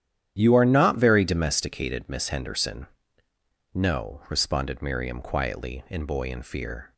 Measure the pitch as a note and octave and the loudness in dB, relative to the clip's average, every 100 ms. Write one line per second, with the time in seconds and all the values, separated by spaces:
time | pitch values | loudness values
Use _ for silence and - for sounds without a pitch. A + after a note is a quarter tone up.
0 | _ _ _ - A2+ B2 B2 C3+ F#3+ A#2 | _ _ _ 2 6 6 6 6 4 4
1 | A#2+ G#2+ F2 E2+ D#2 - - - C#2 B1 | 6 6 4 2 0 -2 -6 -6 -6 -6
2 | - C2 - C#2 A#1+ G1+ - - C2+ _ | -8 -8 -6 -6 -6 -4 -6 -6 -14 _
3 | _ _ _ _ _ _ _ F#2 F#2 C#2 | _ _ _ _ _ _ _ -2 0 0
4 | G#1 - - D2 - C#2+ C2+ C#2 C#2+ B1 | -4 -14 -6 -4 -2 -2 -2 -6 -4 -4
5 | B1 A#1+ - C#2+ B1+ G1+ B1+ B1+ - F2 | -4 -8 -6 -4 -4 -6 -10 -12 -10 -8
6 | D2 C#2 B1+ B1 - C#2 A1+ A#1 - | -4 -4 -4 -8 -8 -8 -8 -10 -14